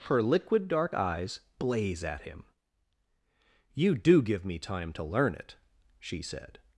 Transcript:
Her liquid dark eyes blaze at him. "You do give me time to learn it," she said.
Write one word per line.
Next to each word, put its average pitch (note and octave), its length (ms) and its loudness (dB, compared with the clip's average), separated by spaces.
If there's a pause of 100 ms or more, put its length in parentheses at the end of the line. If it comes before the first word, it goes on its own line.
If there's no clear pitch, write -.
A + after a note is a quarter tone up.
Her B2+ 160 2
liquid F#3 460 2
dark E3 280 -2
eyes F2+ 480 -4 (180)
blaze G#2+ 440 -2
at D2+ 180 -6
him. D#2 240 -16 (1300)
"You D#3+ 220 2
do D#3+ 260 8
give G2+ 240 -2
me E2+ 140 -4
time F2 340 -6
to E2+ 100 -8
learn G2 320 0
it," - 220 -18 (420)
she - 220 -10
said. - 380 -14 (180)